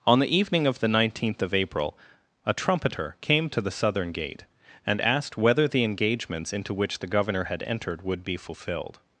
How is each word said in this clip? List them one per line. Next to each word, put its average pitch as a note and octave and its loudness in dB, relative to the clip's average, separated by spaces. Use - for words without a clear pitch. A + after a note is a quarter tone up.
On A#2+ 8
the C#3 2
evening F3 2
of C3 0
the A2+ 0
nineteenth A2 2
of F#2 -2
April, E2 0
a G#2+ 2
trumpeter - -2
came D3+ 2
to - -2
the G2 -2
southern F#2 0
gate, D#2+ -8
and G#2 2
asked C3 0
whether A#2+ 4
the C3 2
engagements G#2+ -2
into G2+ -4
which G2 -2
the - -6
Governor G2 0
had F2 -6
entered F2+ -4
would F#2 -4
be F#2 -4
fulfilled. E2 -8